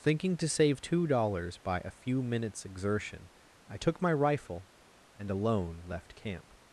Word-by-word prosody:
Thinking 155 +5 +3
to 165 0 0
save 145 -2 +4
two 170 0 +2
dollars 100 - +1
by 90 -3 -2
a 95 - -9
few 130 +5 -2
minutes' 115 -5 -3
exertion, 100 +2 -3 0.4
I - - -11
took 165 0 0
my 175 -2 +4
rifle 140 - +1 0.5
and 100 0 -9
alone 95 -5 0
left 90 -1 -10
camp. - - -10
115 Hz, 160 wpm, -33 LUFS, 95-150 Hz, 0.5 s, save